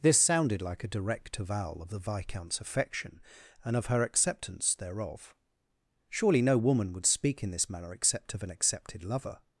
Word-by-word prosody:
This 155 0 +8
sounded 145 - +5
like 90 0 -8
a - - -5
direct 105 +2 -5
avowal 100 -3 -6
of 85 - -15
the 105 - -8
Viscount's 95 -2 -6
affection, - - -5 0.4
and 115 +1 -2
of 120 -3 -1
her 120 +1 +1
acceptance 120 - +2
thereof; 95 +4 -10 0.7
surely 200 - +4
no 130 +1 +5
woman 115 -5 +2
would 95 0 -10
speak 140 +3 +4
in 100 - -4
this 90 +5 0
manner 85 -2 -11
except - - +2
of - - -8
an - - -8
accepted - - 0
lover. 130 +8 -6
105 Hz, 175 wpm, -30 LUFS, 95-125 Hz, 0.7 s, This